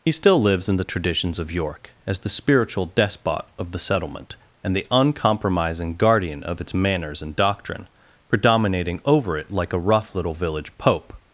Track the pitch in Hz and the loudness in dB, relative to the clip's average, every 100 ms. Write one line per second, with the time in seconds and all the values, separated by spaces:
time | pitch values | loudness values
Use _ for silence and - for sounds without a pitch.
0 | 165 151 202 175 104 92 90 95 92 92 | 0 2 4 6 4 2 2 0 0 -2
1 | 87 82 90 82 78 87 78 - - _ | -2 -2 -2 -4 -4 -4 -4 -8 -18 _
2 | - 98 101 - - 135 110 - 87 - | -6 -4 -4 -2 2 2 2 -4 -2 0
3 | 101 - - 80 - - 90 85 - 98 | 0 0 -4 -4 -8 -12 -10 -6 -2 -2
4 | 80 - - - _ _ 98 95 - 127 | -4 -12 -14 -18 _ _ -2 -2 2 2
5 | 143 147 110 107 101 90 82 82 82 82 | 2 2 0 0 0 0 -2 -2 -6 2
6 | 110 113 87 73 78 87 82 92 98 92 | 4 4 0 -8 -8 -6 -4 0 0 0
7 | 80 73 78 78 98 101 - - - _ | -4 -8 -8 0 0 0 -8 -12 -14 _
8 | _ _ _ 113 117 113 104 92 87 82 | _ _ _ 2 4 4 2 0 -2 -4
9 | - 151 110 78 - 98 87 90 90 107 | 2 2 2 -6 -4 -4 -2 -2 2 2
10 | 98 92 85 80 87 78 73 - - 95 | 0 -6 -4 -4 -4 -4 -10 0 2 2
11 | - - _ | -4 -20 _